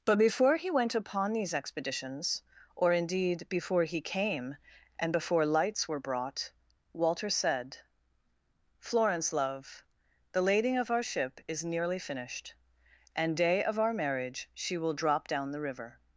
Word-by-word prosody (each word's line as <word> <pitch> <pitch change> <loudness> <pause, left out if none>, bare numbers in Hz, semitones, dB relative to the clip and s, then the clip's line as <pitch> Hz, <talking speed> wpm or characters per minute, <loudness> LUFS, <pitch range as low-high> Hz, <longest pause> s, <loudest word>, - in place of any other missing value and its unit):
But 215 -2 +5
before 255 +6 +6
he 360 +3 -3
went 245 -5 +2
upon 200 -1 -1
these 205 -6 -1
expeditions, 140 0 -3 0.3
or 175 -1 +4
indeed 175 0 0
before 180 -1 +1
he 165 0 -3
came, 170 -7 -2 0.4
and 165 0 -1
before 170 -1 +3
lights 160 +4 +2
were 150 -2 -2
brought, 130 0 -4 0.4
Walter 165 +4 +1
said: 130 -9 +1 1.0
"Florence, 205 -9 +1
love, 135 -2 -3 0.5
the 185 - +2
lading 215 +7 +3
of 245 -2 0
our 235 0 +2
ship 130 - -3
is 160 +1 -3
nearly 170 +2 -1
finished, 130 -7 -7 0.6
and 160 0 0
day 175 +3 +4
of 220 0 -1
our 220 +1 +3
marriage 135 - -3
she 180 - -3
will 160 -1 -1
drop 150 -1 +1
down 140 -1 -3
the 145 +1 -5
river. 125 - -8
170 Hz, 150 wpm, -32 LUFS, 145-205 Hz, 1.0 s, before